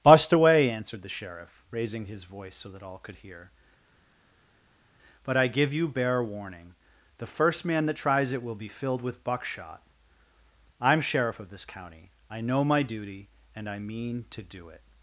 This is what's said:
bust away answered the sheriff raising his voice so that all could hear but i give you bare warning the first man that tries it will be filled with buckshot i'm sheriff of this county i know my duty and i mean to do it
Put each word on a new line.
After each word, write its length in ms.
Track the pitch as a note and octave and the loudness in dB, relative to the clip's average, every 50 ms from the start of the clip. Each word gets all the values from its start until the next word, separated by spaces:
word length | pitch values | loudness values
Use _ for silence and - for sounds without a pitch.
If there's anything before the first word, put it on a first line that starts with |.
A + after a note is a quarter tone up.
| - | 12
bust 300 | D3 D#3 D3+ - - F3 | 12 10 10 10 4 4
away 360 | E3 D#3+ D#3+ D#3+ D#3 C#3+ B2 | 6 8 8 8 8 4 4
answered 340 | A2+ A2 G#2+ - - G2 F2+ | 0 -4 -8 -10 -12 -12 -12
the 60 | F#2+ | -12
sheriff 520 | - - A2 F#2 F2 E2+ F2 - - - _ _ | -10 -10 -10 -12 -12 -14 -16 -18 -20 -20 _ _
raising 380 | B2 A#2 A#2 A2 A2 A2+ G#2+ | -6 -4 -4 -4 -4 -8 -8
his 160 | F#2+ A2 G2+ F2+ | -10 -12 -14 -14
voice 340 | F2+ G2 G2+ G2 F#2+ - | -14 -14 -14 -14 -12 -12
so 120 | - - G2+ | -12 -12 -12
that 140 | F#2+ F#2+ G2+ | -14 -14 -14
all 140 | F#2+ F#2 | -14 -16
could 200 | F#2+ - - F#2+ | -14 -16 -16 -18
hear 340 | - - G2 F2+ E2+ F2+ F#2 _ _ _ _ _ _ _ _ _ _ _ _ _ _ _ _ _ _ _ _ _ _ _ _ _ _ _ _ _ _ - - _ _ _ | -16 -18 -18 -18 -18 -20 -20 _ _ _ _ _ _ _ _ _ _ _ _ _ _ _ _ _ _ _ _ _ _ _ _ _ _ _ _ _ _ -20 -20 _ _ _
but 120 | - C3 | -2 2
i 120 | C3 C3 | 2 2
give 260 | B2 A#2 C#3 D3 C#3+ C#3+ | 2 2 0 0 0 0
you 140 | D#3 E3 | -2 -4
bare 360 | D#3 B2+ C3 B2 B2+ B2+ B2 A#2+ | -2 -2 -2 -2 0 0 0 -2
warning 520 | G#2+ G#2 G#2 G2+ F#2+ F2+ E2+ E2+ F2 E2 _ _ _ _ _ _ _ _ | -4 -6 -10 -12 -12 -16 -18 -20 -20 -20 _ _ _ _ _ _ _ _
the 80 | - A#2 | -14 -14
first 400 | - - - D#3 E3+ D#3+ - - | -12 -2 2 2 2 2 -2 -4
man 200 | F3 E3 D#3+ D#3 | -2 -2 0 0
that 120 | D3+ D3+ | -2 -4
tries 360 | - - C#3+ C3+ C#3 C#3 B2 | -2 0 2 2 2 2 0
it 120 | C3 B2 A#2+ | -4 -6 -6
will 120 | A#2+ A2+ | -8 -10
be 120 | G2+ G#2+ | -10 -12
filled 340 | G2+ - - C#3 C3+ B2+ B2+ | -14 -10 -6 -4 -4 -4 -2
with 220 | A#2+ B2+ A#2+ - _ | -4 -6 -8 -6 _
buckshot 580 | B2 B2 B2 - - - - F2 D#2+ D#2+ - _ _ _ _ _ _ _ _ _ _ _ _ _ _ _ _ _ _ _ _ | -4 -4 -4 -6 -10 -10 -10 -14 -16 -16 -18 _ _ _ _ _ _ _ _ _ _ _ _ _ _ _ _ _ _ _ _
i'm 220 | A#2+ C3 D3+ D#3+ | 4 4 6 6
sheriff 380 | C#3+ - - C3+ B2 A#2 G#2 - | 4 0 0 2 0 0 -2 -6
of 100 | G#2 F2 | -14 -14
this 160 | G2 F#2 - | -12 -12 -12
county 460 | - - G2 F2+ F2 D#2+ D#2+ F2+ - _ _ _ _ | -12 -12 -16 -16 -16 -18 -20 -20 -20 _ _ _ _
i 120 | A2 A2+ | -10 -6
know 220 | A2+ A#2+ B2+ C#3 C#3+ | -2 0 2 2 4
my 180 | D3 D3 D3 | 4 2 2
duty 480 | C#3+ A#2 A#2+ G#2+ G#2 G2+ G2 G2 G2+ _ _ _ _ _ _ | 2 -2 -6 -8 -8 -10 -12 -14 -16 _ _ _ _ _ _
and 120 | A2 G#2+ | -10 -8
i 120 | G#2 G2+ G2+ | -8 -8 -8
mean 460 | G#2 G#2 A2 A#2 A#2+ A#2+ A#2+ A#2+ A2+ - | -8 -8 -8 -6 -6 -6 -6 -8 -10 -10
to 140 | - - G2 | -14 -14 -14
do 240 | - - F#2 E2+ | -14 -16 -16 -16
it 160 | E2 D#2+ E2 _ _ _ _ | -18 -20 -20 _ _ _ _